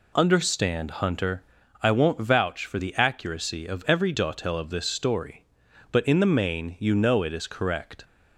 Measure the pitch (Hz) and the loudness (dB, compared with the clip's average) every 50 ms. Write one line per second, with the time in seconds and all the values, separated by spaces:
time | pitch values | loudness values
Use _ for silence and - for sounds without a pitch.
0 | _ _ _ 147 170 180 185 175 170 - - - 104 90 82 82 80 76 - - | _ _ _ 2 4 6 4 4 2 0 0 0 0 0 0 -2 -4 -6 -4 -2
1 | 104 92 87 - 95 92 92 92 _ _ _ _ _ _ _ - - 110 110 117 | -2 -2 0 0 -2 -2 -2 -4 _ _ _ _ _ _ _ 0 2 2 4 4
2 | 143 170 143 - 113 110 127 123 101 87 - - - - - 98 92 92 - - | 4 2 2 0 0 2 2 2 2 0 -4 -10 -10 -6 -4 -4 -4 -2 0 2
3 | 123 135 131 - - 90 82 82 - - - 80 80 87 95 90 - - 160 170 | 0 0 0 -4 -8 -8 -6 -6 -6 -6 -6 -6 -6 -6 -8 -4 0 0 2 2
4 | 196 190 151 104 90 78 78 - - 90 85 82 82 78 87 85 - - - - | 2 -2 0 0 -2 -2 -4 -6 -4 -4 -4 -4 -4 -4 -6 -4 -4 -4 -6 -2
5 | - 127 117 92 - 69 - - _ _ _ _ _ _ _ - - _ - 123 | -2 0 0 -2 -4 -8 -14 -20 _ _ _ _ _ _ _ -20 -18 _ 0 2
6 | 120 139 147 175 202 202 165 123 98 87 82 82 82 85 87 - 107 107 104 101 | 4 4 2 4 4 4 4 2 2 0 -2 -4 -6 -8 -8 -2 0 2 2 4
7 | 107 117 127 107 87 78 80 80 - - - - 98 92 85 78 - _ - - | 4 2 2 2 0 -2 -4 -6 -8 -10 -6 -4 -2 -2 -2 -4 -6 _ -20 -20
8 | - _ _ _ _ _ _ | -20 _ _ _ _ _ _